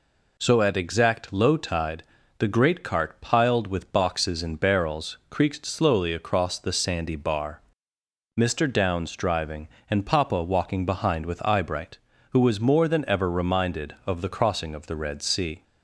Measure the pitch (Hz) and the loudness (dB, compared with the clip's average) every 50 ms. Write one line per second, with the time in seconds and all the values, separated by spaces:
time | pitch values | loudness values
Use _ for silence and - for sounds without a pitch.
0 | _ _ _ _ _ _ _ _ - - 120 117 104 101 95 98 90 82 85 107 | _ _ _ _ _ _ _ _ 2 4 4 6 4 4 2 0 -4 0 2 4
1 | 117 113 110 - - - 98 98 110 135 156 156 - - 87 82 80 78 80 80 | 4 4 2 0 -8 -6 0 2 4 4 4 2 -2 -4 -2 -2 -2 -2 -6 -8
2 | - _ _ _ _ _ _ _ 117 104 98 113 123 160 180 - - - 98 82 | -14 _ _ _ _ _ _ _ -2 0 4 4 4 4 2 -2 -6 -2 -2 -2
3 | 80 - - _ - - - 117 117 123 123 120 110 90 95 90 - _ - 101 | -2 -2 -6 _ -2 2 4 4 4 4 2 0 0 -2 -4 -6 -6 _ 0 0
4 | 92 90 - - - 95 87 80 85 82 80 78 - 98 98 95 85 78 76 80 | 0 2 0 -2 -2 -2 -2 -4 -4 -6 -4 0 2 2 4 2 2 -2 -4 -6
5 | - - - - _ _ - - 147 151 135 - - - - - 160 151 123 98 | -8 -10 -12 -14 _ _ 0 2 2 2 2 -6 -10 -10 -4 0 2 4 4 4
6 | 87 85 82 80 - - - 92 90 90 - - - 98 - - - 95 90 85 | 2 0 -4 -4 -4 -2 0 0 0 0 -4 -6 -6 -4 -2 -2 -2 -2 -2 -4
7 | 82 80 80 73 73 82 78 76 73 76 76 - _ _ _ _ _ _ _ _ | -4 -6 -6 -4 -4 -2 -2 -2 -4 -8 -10 -14 _ _ _ _ _ _ _ _
8 | _ _ _ _ _ _ _ 110 113 120 - - 165 139 113 110 98 92 87 85 | _ _ _ _ _ _ _ 0 0 0 2 0 -2 0 2 2 2 2 0 -2
9 | 82 - - - - 90 85 82 78 76 78 78 76 - - _ _ _ 107 101 | -4 -6 -6 -4 -2 0 0 0 -2 -4 -8 -10 -12 -14 -18 _ _ _ -2 -2
10 | 98 - - 151 139 - 104 90 85 87 92 90 87 - 98 95 90 90 95 90 | 0 2 2 2 2 2 0 -2 0 0 0 0 0 -2 -4 -2 -2 -2 -2 0
11 | - 101 85 80 78 82 87 - - 107 107 101 85 76 78 76 82 - - _ | 0 -2 -2 -2 -4 -6 -6 -4 -2 0 0 0 0 -2 -6 -6 -8 -10 -18 _
12 | _ _ _ _ _ _ - 127 123 123 107 98 113 127 143 160 165 156 160 160 | _ _ _ _ _ _ 2 4 4 4 2 2 2 2 4 4 2 2 0 -2
13 | - - 101 90 95 90 87 90 87 90 92 92 92 90 80 80 73 73 - - | 0 0 0 0 0 0 0 0 0 2 2 2 0 0 -2 -6 -8 -10 -12 -10
14 | _ - 92 85 90 92 - - 120 107 95 - - 80 78 73 73 - 82 78 | _ -6 -4 -4 -4 -6 0 0 0 0 0 -2 -6 -8 -8 -10 -8 -8 -6 -6
15 | 78 73 73 73 - - - - 92 80 78 - _ _ _ _ | -4 -6 -6 -6 -4 -4 -2 -2 -2 -4 -6 -10 _ _ _ _